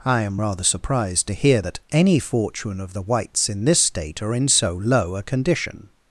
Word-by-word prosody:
"I 125 Hz, -3 st, +1 dB
am 100 Hz, 0 st, -5 dB
rather 100 Hz, -3 st, -4 dB
surprised 95 Hz, -1 st, +1 dB
to 105 Hz, -, -5 dB
hear 125 Hz, +4 st, +3 dB
that 90 Hz, -2 st, -9 dB
any 165 Hz, +1 st, +4 dB
fortune 105 Hz, -4 st, -5 dB
of 95 Hz, -1 st, -12 dB
the 100 Hz, -, -8 dB
whites 110 Hz, +2 st, 0 dB
in 105 Hz, 0 st, -6 dB
this 165 Hz, +1 st, +5 dB
state 80 Hz, -1 st, 0 dB
are 110 Hz, +2 st, -4 dB
in 130 Hz, +3 st, -1 dB
so 85 Hz, -, +5 dB
low 100 Hz, -2 st, 0 dB
a 100 Hz, -, -7 dB
condition." 130 Hz, -, -3 dB
105 Hz, 205 wpm, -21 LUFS, 95-130 Hz, -, this